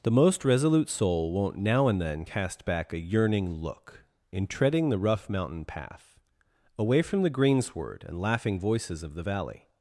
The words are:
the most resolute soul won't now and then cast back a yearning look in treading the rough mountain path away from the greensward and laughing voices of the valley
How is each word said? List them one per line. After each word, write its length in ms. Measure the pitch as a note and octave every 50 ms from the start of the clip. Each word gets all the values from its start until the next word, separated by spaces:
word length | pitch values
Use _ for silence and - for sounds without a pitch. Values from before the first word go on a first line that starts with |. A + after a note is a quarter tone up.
| -
the 60 | A2+
most 340 | A2+ B2+ D3+ F#3 F#3 - -
resolute 460 | C3+ B2 B2+ D3 D#3+ D#3 D#3+ D3 -
soul 420 | - - A2 F#2 F2 E2 E2 E2
won't 260 | E2+ G2 G2+ F#2+ -
now 300 | - G2+ G#2+ A#2 C3 C#3
and 140 | B2+ G#2 F#2
then 240 | E2+ D#2+ D2+ D#2
cast 420 | D#2+ - - G#2+ F#2+ F2 - - -
back 280 | - F2 E2 D#2+ -
a 60 | - E2+
yearning 560 | E2+ F2 G#2 A2 A2 G#2+ G#2+ G2+ F#2+ F2+ E2+
look 500 | D#2+ D#2+ D#2 - - _ - - - _ _ _ _ _ _
in 160 | - F2+ G2
treading 440 | - - - C#3+ C3+ D3+ E3 D#3+ D3
the 60 | A#2
rough 320 | F#2+ G2 G#2+ A2 G#2 - -
mountain 360 | G2+ F#2+ F2+ C2 E2 E2 D2+
path 560 | - - D#2 C#2 - - - _ _ _ _ _ _ _ _ _ _ _ _ _ _ _
away 260 | - G#2+ A2 B2+ D3+
from 200 | E3 - - G3
the 60 | F#3+ E3+
greensward 760 | C3 C3 C3+ C#3 C3+ C3 B2 - - E2 D2+ G#1+ G1+ - -
and 120 | - E2
laughing 440 | F2 F#2 G#2+ A#2 A#2 - A2+ G2 F2+
voices 420 | F#2 G#2+ A2+ A2+ - - F2 D#2
of 120 | E2+ D2+ D2
the 100 | E2
valley 460 | E2+ G2+ G2 G2+ D#2+ A#1 G#1 - _ _ _ _